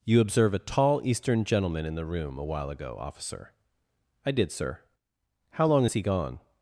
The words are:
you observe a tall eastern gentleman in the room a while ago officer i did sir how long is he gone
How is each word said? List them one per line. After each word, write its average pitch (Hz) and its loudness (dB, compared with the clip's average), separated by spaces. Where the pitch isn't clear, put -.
you 113 6
observe 107 4
a 98 -2
tall 139 2
eastern 117 0
gentleman 87 0
in 80 -4
the 82 -4
room 80 -6
a 71 -8
while 73 -4
ago 65 -10
officer - -12
i 143 0
did 113 2
sir - -6
how 160 0
long 143 4
is 113 0
he 104 -2
gone 85 -2